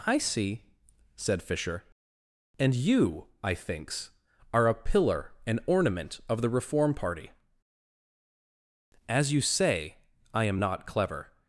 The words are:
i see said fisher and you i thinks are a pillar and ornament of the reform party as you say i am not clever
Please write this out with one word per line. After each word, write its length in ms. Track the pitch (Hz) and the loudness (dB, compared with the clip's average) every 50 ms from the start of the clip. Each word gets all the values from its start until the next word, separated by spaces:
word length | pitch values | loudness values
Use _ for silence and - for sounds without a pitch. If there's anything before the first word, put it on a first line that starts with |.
| - | 0
i 120 | 220 254 | 0 0
see 560 | 294 - - - 117 101 98 104 113 - - _ _ _ - _ _ _ _ _ | 0 0 -2 -2 -2 -2 -2 -4 -6 -12 -20 _ _ _ -20 _ _ _ _ _
said 280 | - - - 101 87 - | -6 -2 0 0 0 -2
fisher 400 | - 87 - - 87 85 87 - - - _ _ _ _ _ _ _ _ _ _ _ _ | -4 -4 -4 -4 -6 -8 -8 -12 -18 -20 _ _ _ _ _ _ _ _ _ _ _ _
and 160 | - 135 135 131 | 0 2 2 2
you 540 | 123 127 190 262 254 156 92 78 76 - - _ _ - | 2 2 2 4 4 4 2 0 -6 -14 -16 _ _ -4
i 100 | 98 90 | -4 -4
thinks 580 | - - - 90 76 76 - - - - - _ _ _ _ _ _ - - - | -2 -4 -6 -6 -6 -6 -10 -10 -10 -10 -14 _ _ _ _ _ _ -14 -2 2
are 140 | 117 117 | 4 4
a 60 | 113 110 | 4 2
pillar 600 | - - - - 202 175 113 87 73 - - - - - | 2 0 2 4 4 4 4 0 -2 -4 -10 -18 -10 -4
and 140 | 113 113 117 - | -2 -2 -2 0
ornament 540 | - 175 190 180 127 90 87 76 - - - - | 0 2 2 2 2 0 -2 -6 -10 -12 -14 -4
of 140 | - 117 113 | -4 -2 0
the 80 | 117 117 | 0 0
reform 440 | 120 127 - - - 147 151 147 143 | 0 -2 -2 0 0 2 2 2 0
party 380 | - - 90 87 80 98 - - _ _ _ _ _ _ _ _ _ _ _ _ _ _ _ _ _ _ _ _ _ _ _ _ _ _ _ _ _ _ _ _ - _ | 0 -4 -4 -4 -6 -12 -18 -20 _ _ _ _ _ _ _ _ _ _ _ _ _ _ _ _ _ _ _ _ _ _ _ _ _ _ _ _ _ _ _ _ -20 _
as 240 | - 113 135 147 139 | -2 0 0 2 2
you 100 | 147 143 | 2 0
say 560 | - - - - 190 165 107 82 78 78 - - _ _ _ _ _ _ - | 2 0 0 2 2 2 0 0 -4 -8 -14 -20 _ _ _ _ _ _ -2
i 120 | 110 113 | 0 2
am 160 | 104 95 95 | 2 2 0
not 260 | 101 95 92 - - | 0 -2 -2 -6 -8
clever 460 | - - 107 98 - 78 71 - - _ _ _ | -4 -2 0 0 0 -4 -10 -10 -14 _ _ _